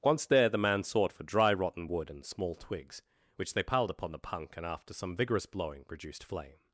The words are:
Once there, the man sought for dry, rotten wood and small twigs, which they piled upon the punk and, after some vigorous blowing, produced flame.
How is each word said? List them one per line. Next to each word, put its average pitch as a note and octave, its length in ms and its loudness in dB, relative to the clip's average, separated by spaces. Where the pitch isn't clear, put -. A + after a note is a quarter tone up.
Once D3 220 4
there, B2+ 240 8
the G#2+ 80 2
man G2+ 260 4
sought G2+ 280 2
for - 120 -16
dry, G#2 300 4
rotten F2 340 -2
wood D#2+ 240 -4
and C#2+ 140 -14
small F2+ 320 -4
twigs, - 460 -12
which - 160 -6
they G2 100 0
piled B2 280 0
upon E2+ 200 -8
the D2+ 80 -12
punk - 380 -10
and, E2 80 -8
after E2 280 -8
some F2+ 220 -8
vigorous A2+ 300 -2
blowing, D2+ 400 -8
produced E2 380 -14
flame. D2 320 -10